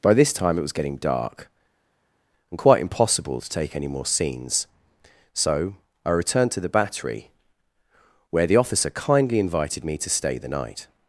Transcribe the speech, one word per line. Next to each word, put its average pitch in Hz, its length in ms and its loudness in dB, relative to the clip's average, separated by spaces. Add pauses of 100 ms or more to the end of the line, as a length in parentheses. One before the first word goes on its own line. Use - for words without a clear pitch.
By 104 140 6
this 147 180 6
time 85 240 0
it 85 60 -2
was 73 100 -6
getting 71 240 -4
dark, 64 540 -4 (1000)
and 85 80 -10
quite 127 220 8
impossible 76 600 -2
to - 80 -16
take 78 280 -6
any 71 100 -4
more 67 200 -6
scenes, 64 600 -2 (680)
so 82 420 -2 (300)
I - 40 0
returned 101 440 2
to - 80 -4
the 90 80 -6
battery, 73 600 -2 (1000)
where 85 160 2
the 95 100 6
officer 113 320 0
kindly 135 500 0
invited 82 460 -2
me 78 140 -4
to - 100 -8
stay 65 280 -2
the 60 120 -10
night. 65 380 -8 (220)